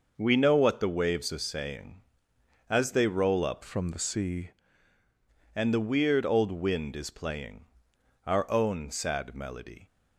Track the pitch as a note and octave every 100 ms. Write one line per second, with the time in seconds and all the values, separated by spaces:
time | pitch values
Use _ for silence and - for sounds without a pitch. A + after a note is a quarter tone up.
0 | _ - A2 B2 C#3+ D3 B2+ - G2+ E2+
1 | F2 F2 - D#2 - D2+ D2 B1+ G1+ F#2+
2 | _ _ _ _ _ _ _ A2+ C3 B2+
3 | A#2 F#2 F#2+ F#2+ D2 - - G#2 F2+ D#2
4 | - A2+ F#2 F2+ F2 _ _ _ _ _
5 | _ _ _ _ _ G#2+ A2+ A2+ A2 C3+
6 | D3+ C#3 E2+ A2+ G#2 F2+ F#2+ F2 D2 C#2+
7 | D2 - E2 D2+ B1 G#1 - _ _ _
8 | _ _ - F#2+ - A2+ A2 F2+ C#2+ -
9 | E2+ C#2+ B1+ C2 C2+ B1 A#1+ A1+ - _
10 | _